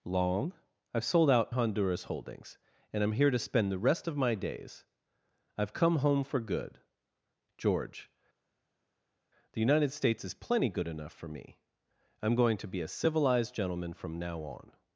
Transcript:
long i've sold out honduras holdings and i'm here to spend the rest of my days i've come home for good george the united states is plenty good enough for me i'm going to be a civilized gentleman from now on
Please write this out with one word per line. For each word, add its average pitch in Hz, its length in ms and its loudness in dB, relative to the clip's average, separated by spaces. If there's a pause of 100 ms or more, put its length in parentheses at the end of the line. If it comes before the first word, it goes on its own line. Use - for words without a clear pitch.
long 92 500 0 (400)
i've 113 100 0
sold 165 260 4
out 123 220 4
honduras 107 560 0
holdings - 540 -10 (340)
and 104 100 0
i'm 107 100 2
here 139 180 4
to 123 80 0
spend 101 340 0
the 92 60 -2
rest 127 280 0
of 147 100 -4
my 123 180 2
days 73 500 -8 (720)
i've 104 160 -2
come 170 240 2
home 139 280 2
for 127 160 -2
good 82 380 -4 (800)
george 82 540 -2 (1400)
the 113 80 -2
united 139 320 4
states - 320 0
is 92 80 -8
plenty 214 360 0
good 90 180 -2
enough 78 260 -8
for - 140 -12
me - 340 -12 (600)
i'm 110 120 2
going 117 220 2
to 101 100 -10
be 92 140 -4
a 80 60 -4
civilized 139 680 0
gentleman 87 400 -4
from 82 240 -8
now 85 240 -4
on - 360 -12 (180)